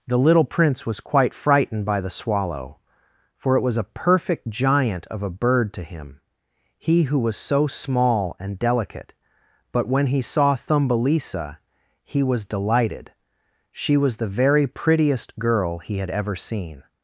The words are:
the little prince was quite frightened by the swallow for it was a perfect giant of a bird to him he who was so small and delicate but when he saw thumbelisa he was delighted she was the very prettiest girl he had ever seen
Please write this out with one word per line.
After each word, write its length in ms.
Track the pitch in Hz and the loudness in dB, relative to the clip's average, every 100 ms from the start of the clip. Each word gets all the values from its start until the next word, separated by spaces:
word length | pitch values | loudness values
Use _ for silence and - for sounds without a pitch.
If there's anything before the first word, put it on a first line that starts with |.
| - | 0
the 100 | 123 | 2
little 280 | 139 170 | 4 4
prince 400 | 151 - 160 131 | 2 2 0 0
was 140 | - 107 | -4 -6
quite 340 | - 143 127 | 0 2 2
frightened 520 | - 147 143 - 110 | 0 2 2 2 -4
by 160 | 101 101 | -2 -2
the 80 | 92 | -2
swallow 720 | - - 104 92 71 65 - _ _ _ _ _ | -6 -2 -2 -2 -6 -10 -14 _ _ _ _ _
for 200 | _ 135 | _ 0
it 60 | 131 | 2
was 160 | 120 113 | 2 -2
a 60 | |
perfect 680 | 104 - 175 185 - 170 113 | -4 -4 2 2 0 -4 -4
giant 580 | 104 135 143 127 90 - | -2 2 2 0 -2 -6
of 140 | 104 | -6
a 80 | 98 | -6
bird 440 | 90 123 127 107 | -2 2 2 0
to 100 | - | -4
him 360 | 82 85 71 69 _ _ _ _ _ _ | -10 -10 -12 -18 _ _ _ _ _ _
he 260 | - 170 | 0 2
who 140 | 139 143 | 2 2
was 180 | 113 110 | 0 -2
so 300 | - 143 147 | -2 0 0
small 680 | - - 127 127 110 92 - | -2 -2 0 2 0 -2 -6
and 180 | 98 98 | -8 -2
delicate 560 | 117 120 98 - - _ _ _ _ _ _ | 0 0 -2 -10 -16 _ _ _ _ _ _
but 160 | 123 117 | -2 0
when 200 | 131 139 | 0 2
he 140 | 135 | 0
saw 340 | - 156 143 135 | 0 2 2 0
thumbelisa 1000 | - 151 135 117 127 156 - 90 73 78 _ _ _ _ | 0 0 2 2 2 0 -2 -6 -8 -12 _ _ _ _
he 200 | _ 139 | _ -2
was 240 | 131 123 104 | 0 0 -2
delighted 680 | 101 101 120 113 69 - _ _ _ _ _ _ | -4 0 2 0 -4 -14 _ _ _ _ _ _
she 280 | - - 147 | -8 0 2
was 180 | 139 110 | 2 0
the 120 | 107 | -4
very 380 | 101 131 147 139 | 2 2 4 0
prettiest 720 | - - 160 151 131 - - | -2 0 2 2 0 -6 -4
girl 420 | 117 113 87 85 | 0 2 0 -4
he 180 | - 98 | -6 -4
had 120 | 92 | -2
ever 240 | 95 101 | -4 -4
seen 500 | 92 - 110 85 71 _ _ | -6 -4 -6 -6 -12 _ _